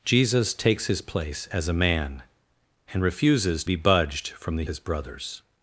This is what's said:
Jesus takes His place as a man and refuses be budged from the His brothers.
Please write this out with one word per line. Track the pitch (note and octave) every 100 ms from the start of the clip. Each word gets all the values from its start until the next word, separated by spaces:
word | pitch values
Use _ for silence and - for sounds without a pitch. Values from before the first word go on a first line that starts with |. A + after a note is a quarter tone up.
Jesus | - A#2+ B2 B2 A2
takes | - A#2 G#2+ -
His | F#2
place | - F#2 D2+ D2 -
as | F#2 E2
a |
man | E2+ F2+ E2 C#2+ C2+ - _ _ _ _ _ -
and | F#2+
refuses | F#2 - D3+ C#3+ F#2+ E2
be | - F2+
budged | F2 F#2 D#2 D2 -
from | - - D#2+
the | D#2+
His | D#2+
brothers. | - D2+ C#2 A#1 - - _ _